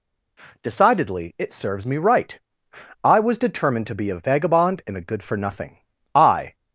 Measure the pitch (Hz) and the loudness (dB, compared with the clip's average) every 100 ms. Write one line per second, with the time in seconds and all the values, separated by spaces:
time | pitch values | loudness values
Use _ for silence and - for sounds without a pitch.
0 | _ _ _ _ - _ 120 - 202 226 | _ _ _ _ -20 _ -8 2 4 4
1 | 104 92 85 - - - 107 98 113 143 | -2 -6 -8 -10 -10 -6 -6 -6 -4 -2
2 | 185 240 - - _ _ _ - - - | 2 0 -2 -18 _ _ _ -20 -20 -2
3 | 127 196 220 220 240 - 147 117 107 104 | 4 4 2 -2 -2 -2 -2 -2 -4 -6
4 | 101 90 135 143 165 165 175 190 - 95 | -6 -4 0 0 2 2 2 -2 -8 -12
5 | 85 110 - 107 101 - 73 _ _ _ | -8 -8 -6 -4 -4 -8 -14 _ _ _
6 | _ 143 151 85 - _ _ | _ 4 4 4 -4 _ _